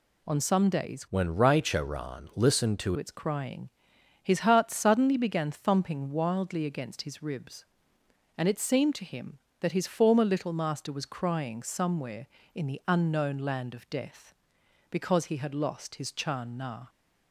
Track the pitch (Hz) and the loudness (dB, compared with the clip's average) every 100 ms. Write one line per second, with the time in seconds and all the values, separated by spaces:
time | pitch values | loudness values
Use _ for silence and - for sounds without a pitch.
0 | _ _ - 147 - 190 196 175 - 131 | _ _ -4 -2 2 4 4 2 -4 -10
1 | - 95 85 82 123 151 - 85 71 71 | -4 0 0 4 6 6 2 -2 -2 -6
2 | 62 64 73 - 123 - 113 101 95 90 | -8 -12 -10 4 4 4 0 0 0 -2
3 | - - 165 147 127 - 131 _ _ _ | -4 -8 -6 -4 -6 -10 -14 _ _ _
4 | _ _ - 185 208 226 220 - 214 220 | _ _ 0 2 6 6 4 2 4 6
5 | 269 269 233 190 147 - - 196 180 143 | 4 2 0 0 -2 -2 2 2 2 -6
6 | 139 147 170 185 185 170 151 143 123 - | -4 -2 0 0 -2 -4 -4 -6 -10 -10
7 | 147 - 151 131 143 - _ _ _ _ | -12 -8 -8 -8 -10 -20 _ _ _ _
8 | _ _ _ - 170 214 - 254 294 - | _ _ _ -2 0 0 2 4 4 0
9 | 185 127 - 147 _ _ 175 180 - - | -8 -10 -10 -16 _ _ -2 0 -4 4
10 | 220 233 214 190 175 165 156 147 - 139 | 6 6 4 0 -2 -2 -2 -4 -6 -8
11 | - - 180 165 135 113 - - 180 170 | -10 -4 -2 -2 -4 -8 -10 -2 -2 -2
12 | 123 107 131 _ _ - 139 139 - 175 | -4 -10 -14 _ _ -6 -6 -4 0 2
13 | 165 156 143 139 139 131 123 120 - 143 | 2 0 0 -2 -4 -4 -6 -12 -8 -8
14 | 113 - - _ _ _ _ _ _ 170 | -8 -16 -20 _ _ _ _ _ _ -8
15 | - 180 - 151 143 143 147 139 - - | 2 2 2 -6 -4 -4 -4 -4 -16 -10
16 | 135 - - 135 120 120 131 113 127 _ | -10 -6 -6 -6 -6 -8 -10 -10 -14 _
17 | _ _ _ | _ _ _